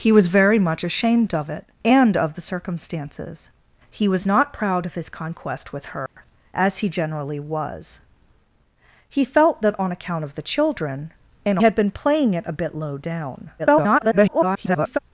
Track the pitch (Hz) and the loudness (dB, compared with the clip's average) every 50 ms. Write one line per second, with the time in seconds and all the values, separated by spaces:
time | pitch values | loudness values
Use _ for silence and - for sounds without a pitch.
0 | - 220 220 214 185 175 180 202 196 202 220 226 190 165 160 - - 175 - - | 4 6 6 6 6 6 4 4 4 4 4 4 2 0 -2 -4 -4 -6 -4 -2
1 | - 226 233 233 226 190 - 156 143 156 151 185 - _ _ _ - 226 247 269 | 0 2 2 2 2 0 -2 -4 -4 -6 -10 -12 -12 _ _ _ 2 4 6 6
2 | 254 220 180 165 - 151 151 - - - 185 180 - - 175 165 - - - 160 | 6 4 4 2 0 0 -4 -8 -10 -8 -8 -6 -6 -6 -8 -8 -6 -8 -8 -8
3 | - 180 - - - - 165 - - - _ _ _ _ _ _ _ _ - - | -8 -10 -10 -12 -12 -12 -12 -16 -18 -20 _ _ _ _ _ _ _ _ -4 -2
4 | 214 196 185 180 - 190 202 226 285 - - - 214 196 185 180 170 175 - 175 | 0 0 0 0 0 2 2 2 2 0 -2 -4 -2 -2 -2 -2 -4 -4 -8 -8
5 | 156 - - - 160 160 165 - - 143 131 - - - - 139 - - - 160 | -10 -10 -12 -10 -10 -10 -10 -8 -8 -8 -8 -8 -10 -12 -12 -12 -12 -10 -10 -10
6 | 135 - _ - _ _ _ _ _ _ - - 185 196 - - 220 196 156 185 | -10 -10 _ -20 _ _ _ _ _ _ -4 -2 0 0 0 -2 -4 -4 -2 -2
7 | 160 156 156 151 143 139 151 143 147 151 156 156 147 123 - 156 151 - - - | -4 -4 -4 -6 -6 -6 -8 -8 -6 -6 -6 -6 -6 -6 -10 -12 -14 -16 -18 -20
8 | _ _ _ _ _ _ _ _ _ _ _ _ _ _ _ _ _ _ _ _ | _ _ _ _ _ _ _ _ _ _ _ _ _ _ _ _ _ _ _ _
9 | _ _ - 277 269 254 - 302 311 330 - - 214 208 208 - 190 185 175 - | _ _ -2 -2 -2 2 4 4 4 4 4 2 0 0 0 0 -4 -4 -4 -8
10 | - - 175 160 156 151 - 156 143 - - - 302 320 - - 160 143 135 135 | -6 -6 -6 -6 -6 -6 -8 -10 -8 -4 0 0 0 0 0 -4 -6 -6 -6 -8
11 | 151 160 _ _ _ _ _ _ _ 202 202 185 220 226 - 233 202 202 - - | -10 -14 _ _ _ _ _ _ _ -2 2 4 4 4 4 2 0 0 -2 -2
12 | - 294 294 311 285 226 180 170 - - 156 - 170 151 - 156 156 147 139 139 | 0 0 2 2 2 2 0 -2 -4 -6 -6 -6 -6 -6 -6 -8 -8 -8 -8 -8
13 | - 165 165 165 156 135 - - - 160 - - 156 - 285 294 147 202 - - | -8 -8 -8 -8 -8 -10 -10 -12 -16 -20 -10 -2 2 4 4 4 4 4 2 2
14 | - 214 214 185 208 - - 302 330 185 190 - - - 180 143 156 - - - | 2 2 4 4 4 4 4 2 2 2 0 -4 -2 -2 0 0 0 -2 -4 -6
15 | _ _ | _ _